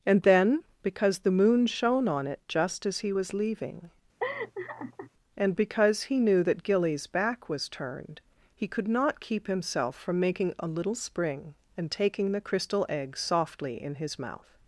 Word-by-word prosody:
And 195 -1 +5
then 200 - +7 0.2
because 195 -1 +1
the 190 -1 +2
moon 235 +5 +6
shone 240 +2 +2
on 140 -8 -1
it 140 0 -6
just 175 +5 -1
as 195 -1 -1
he 205 -3 -2
was 190 -1 -2
leaving, 200 -4 -4 1.4
and 195 -2 +1
because 210 +1 +3
he 270 -1 -1
knew 200 -7 +5
that 175 -1 0
Gilly's 170 -7 +1
back 225 +7 -1
was - - -3
turned, - - -10 0.3
he 215 - -4
could 225 +1 -4
not 260 +6 +2
keep 215 -2 -5
himself 180 -9 -2
from 180 0 -3
making 180 -1 +1
a 170 - -5
little 170 +7 -3
spring 155 - -5 0.2
and 165 -4 -6
taking 200 -1 0
the 205 0 -2
Crystal 195 -1 -1
Egg 135 -2 -5
softly 155 -7 -1
in 145 0 -7
his 155 -1 -6
mouth. - - -11
195 Hz, 170 wpm, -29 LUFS, 170-215 Hz, 1.4 s, then